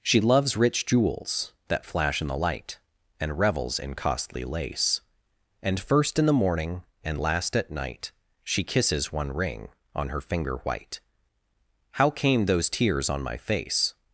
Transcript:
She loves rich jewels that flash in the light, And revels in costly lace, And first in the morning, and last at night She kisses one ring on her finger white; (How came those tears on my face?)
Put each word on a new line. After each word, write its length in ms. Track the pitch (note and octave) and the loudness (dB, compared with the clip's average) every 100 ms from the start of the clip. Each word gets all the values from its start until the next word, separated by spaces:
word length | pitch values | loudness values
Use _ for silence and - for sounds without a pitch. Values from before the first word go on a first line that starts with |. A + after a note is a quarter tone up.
She 180 | - A2+ | 4 4
loves 380 | A2 C3 C#3 G#2+ | 6 4 4 2
rich 280 | A#2 - | 2 2
jewels 680 | - B2 G2+ - - - - _ _ | 2 2 2 0 -6 -8 -8 _ _
that 180 | - | -4
flash 360 | - E2+ D2 C#2+ | -2 0 0 0
in 60 | D2+ | -4
the 100 | |
light, 440 | C2+ E2+ C#2+ - - _ _ _ _ | -2 -2 -2 -10 -18 _ _ _ _
And 200 | D#2 D2+ | -4 2
revels 400 | G#2 D#2 B1 - | 2 2 -4 -6
in 160 | C#2 | -8
costly 520 | C2+ - B1+ - B1+ | -4 -2 -2 -6 -8
lace, 560 | B1+ D#2+ D2 - - - _ _ _ _ _ _ | -6 -4 -6 -4 -2 -4 _ _ _ _ _ _
And 160 | G2 F#2+ | -2 -2
first 400 | - D3 D3 - | 2 2 4 2
in 80 | D3+ | 4
the 60 | |
morning, 500 | C#3+ F#2+ E2 D#2+ F2+ - _ | 4 4 0 -2 -6 -12 _
and 160 | D#2 D2 | -4 -2
last 380 | D#2 E2+ - | 0 0 0
at 160 | A#2 - | -2 -2
night 400 | D2+ C2 - - _ _ _ | -6 -6 -8 -14 _ _ _
She 200 | - - | -6 -4
kisses 500 | F2 B2+ - D2 C#2 | 0 0 0 -2 -2
one 200 | D2+ C#2+ | -4 -4
ring 360 | C#2 F2+ A1 G1+ _ _ | -2 -4 -4 -12 _ _
on 140 | - C#2 | -6 -4
her 120 | D2 | -6
finger 360 | - F2 C#2+ B1+ | -4 -4 -2 -4
white; 340 | C#2 A1+ - - _ _ _ _ _ _ _ _ _ | -4 -6 -8 -16 _ _ _ _ _ _ _ _ _
(How 200 | - C#3+ | 2 2
came 360 | - C#3 B2+ G2 | 4 2 4 4
those 220 | F2+ - | 2 2
tears 400 | - A2+ C#2+ C2+ | 2 2 2 0
on 140 | C#2+ | -2
my 140 | C2 A#1+ | -4 -6
face?) 580 | - G2+ - - - _ _ | -2 -2 -2 -2 -2 _ _